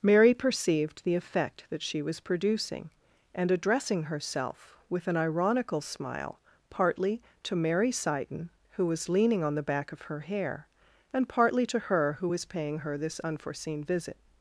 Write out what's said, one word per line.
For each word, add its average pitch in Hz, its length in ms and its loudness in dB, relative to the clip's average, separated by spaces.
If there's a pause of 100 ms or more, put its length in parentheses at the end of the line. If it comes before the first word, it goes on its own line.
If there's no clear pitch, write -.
Mary 214 300 10
perceived 170 680 0
the 175 120 2
effect - 540 -2
that 160 120 -6
she - 200 -4
was 160 180 -4
producing, 190 720 -2 (460)
and 185 160 0
addressing 190 520 0
herself - 720 -6 (120)
with 175 180 -4
an 175 80 0
ironical 170 640 0
smile - 580 -8 (320)
partly 196 500 0 (220)
to - 120 -4
Mary 170 360 2
Seyton, 156 580 -4 (220)
who 190 140 0
was 165 240 -2
leaning 202 340 2
on 147 120 0
the 151 60 0
back 143 300 -2
of - 120 -14
her 151 180 -8
hair, 160 460 -6 (460)
and 262 160 0
partly 240 380 4
to - 100 -4
her 160 420 2
who 180 100 -2
was 175 180 -2
paying 151 340 -4
her 151 180 -4
this 156 220 -4
unforeseen 151 640 -6
visit. 175 340 -4 (240)